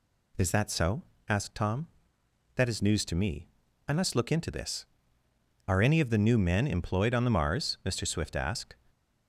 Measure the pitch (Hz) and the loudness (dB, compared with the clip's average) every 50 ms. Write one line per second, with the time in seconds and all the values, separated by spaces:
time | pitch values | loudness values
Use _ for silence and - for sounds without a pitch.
0 | _ _ _ _ _ _ _ - 95 85 - 104 107 - - - 85 82 110 165 | _ _ _ _ _ _ _ -2 0 2 2 0 0 -2 -2 0 0 0 0 -2
1 | - _ _ _ _ - 107 101 - - _ - 107 107 110 135 160 - _ _ | -8 _ _ _ _ -2 -2 -2 -2 -6 _ -4 -2 -2 -2 -4 -8 -10 _ _
2 | _ _ _ _ _ _ _ _ _ _ _ - 127 120 107 - 98 104 107 101 | _ _ _ _ _ _ _ _ _ _ _ 0 0 0 0 0 2 2 2 2
3 | - - 82 85 104 101 76 76 - _ _ _ _ _ _ _ _ - 147 165 | 0 -2 -2 0 0 -2 -4 -6 -12 _ _ _ _ _ _ _ _ -2 -2 0
4 | 185 - - 123 117 - 151 165 - - - - - - - - - _ _ _ | 0 0 0 -2 0 2 -2 -2 -2 -4 -8 -8 -8 -8 -10 -10 -12 _ _ _
5 | _ _ _ _ _ _ _ _ _ _ _ _ _ - 95 92 104 131 160 165 | _ _ _ _ _ _ _ _ _ _ _ _ _ 0 2 4 4 4 4 2
6 | 156 113 117 104 104 110 123 113 92 85 87 98 135 147 90 87 - - - 90 | 2 2 2 2 4 4 4 4 4 2 2 2 0 0 -2 -2 -2 0 0 0
7 | 101 120 120 120 123 127 113 87 73 73 85 135 160 - - _ _ 95 - - | 2 2 2 0 0 2 2 2 2 0 -2 -2 -4 -6 -6 _ _ -6 -6 -4
8 | - - - 85 76 - - 71 65 76 107 - - _ - _ _ _ _ _ | -6 -6 -4 -4 -6 -4 -4 -4 -4 -4 -6 -6 -10 _ -20 _ _ _ _ _
9 | _ _ _ _ _ | _ _ _ _ _